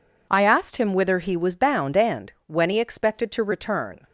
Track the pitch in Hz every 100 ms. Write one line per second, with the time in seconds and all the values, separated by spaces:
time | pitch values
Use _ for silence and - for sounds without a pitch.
0 | _ _ _ 190 202 269 - - 214 185
1 | 190 185 196 175 180 180 277 247 139 170
2 | 233 127 95 _ _ 160 170 208 233 -
3 | 220 214 226 - 202 185 - 185 107 87
4 | _